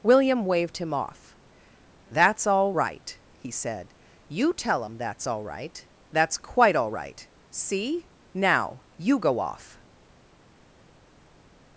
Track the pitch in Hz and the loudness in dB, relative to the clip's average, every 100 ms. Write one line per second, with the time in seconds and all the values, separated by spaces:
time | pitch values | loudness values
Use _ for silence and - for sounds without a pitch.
0 | 202 262 262 254 185 175 170 - 165 143 | 6 6 6 2 2 0 0 -6 -6 -4
1 | - - - - - - - - - - | -6 -10 -20 -20 -20 -20 -20 -20 -20 -20
2 | - 127 180 - 208 196 196 170 113 73 | -6 2 4 4 2 2 2 0 -2 -6
3 | - - - - 127 - 123 104 90 - | -16 -18 -20 -16 -12 -8 -6 -8 -10 -20
4 | - - - 147 302 359 247 156 110 113 | -20 -20 -12 -2 0 0 -2 -2 -2 -6
5 | 117 - 135 110 104 76 147 - - _ | -8 -6 -6 -6 -6 -10 -12 -14 -20 _
6 | _ 156 160 - - - 226 156 110 104 | _ 0 0 -2 -4 4 6 6 0 -4
7 | 71 - - _ _ - - 196 233 339 | -10 -16 -20 _ _ -12 -4 -4 -2 -6
8 | - - - 185 190 139 104 127 _ - | -8 -20 -12 0 2 2 0 -10 _ -6
9 | 180 269 160 120 82 50 - - - - | 0 2 2 0 -4 -8 -18 -20 -20 -20
10 | - - _ _ _ _ - _ - - | -20 -20 _ _ _ _ -20 _ -20 -20
11 | _ - - - - _ - | _ -20 -20 -20 -20 _ -20